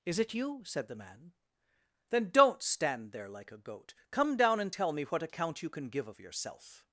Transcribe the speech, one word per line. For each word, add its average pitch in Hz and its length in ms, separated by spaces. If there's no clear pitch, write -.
"Is 175 140
it 220 140
you?" 262 320
said - 220
the 123 80
man. 107 380
"Then 233 200
don't 269 340
stand 120 480
there 101 180
like 101 220
a 110 60
goat. 107 360
Come 285 260
down 226 240
and 196 140
tell 175 220
me 147 100
what 160 200
account 165 380
you 165 80
can 139 200
give 131 180
of 107 120
yourself." - 720